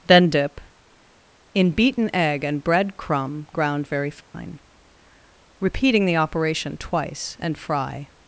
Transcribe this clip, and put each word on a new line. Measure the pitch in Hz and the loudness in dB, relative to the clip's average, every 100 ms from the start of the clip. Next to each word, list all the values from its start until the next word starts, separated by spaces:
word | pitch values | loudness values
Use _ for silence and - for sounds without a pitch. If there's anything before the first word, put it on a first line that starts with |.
| - | 8
Then | 180 175 | 6 8
dip | 147 143 - - _ _ _ _ _ _ _ _ | 2 -2 -8 -20 _ _ _ _ _ _ _ _
in | 196 185 | 2 2
beaten | 160 247 - 220 | 4 2 2 -2
egg | 180 156 147 | 0 0 0
and | 143 147 | -2 -2
bread | 170 170 202 - | 0 0 0 -6
crumb | - 147 135 151 147 | -4 -2 -2 -8 -8
ground | - 151 143 143 | -2 -2 -2 -4
very | 143 143 | -4 -4
fine, | - _ 113 - - _ _ _ _ _ _ _ _ _ _ | -8 _ -14 -14 -16 _ _ _ _ _ _ _ _ _ _
repeating | 190 - 262 220 | -4 2 4 4
the | 190 165 | 4 2
operation | 156 165 160 160 147 156 | 0 0 -2 -2 -6 -10
twice, | - 170 143 147 - - | -4 -4 -4 -10 -12 -6
and | 165 147 | -6 -6
fry. | - 147 135 131 143 _ | -4 -4 -2 -8 -14 _